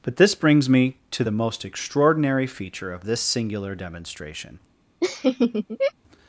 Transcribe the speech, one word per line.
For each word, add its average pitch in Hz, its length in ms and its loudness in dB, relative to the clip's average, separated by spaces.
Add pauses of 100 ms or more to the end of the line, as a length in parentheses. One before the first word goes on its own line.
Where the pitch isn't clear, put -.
But 123 140 -6
this 196 160 6
brings 147 340 4
me 131 280 4 (160)
to - 120 -2
the 117 100 0
most 110 340 -2
extraordinary 143 800 0
feature 95 440 -10
of 90 180 -10
this 117 140 -2
singular 101 540 -4
demonstration. 85 840 -14 (1700)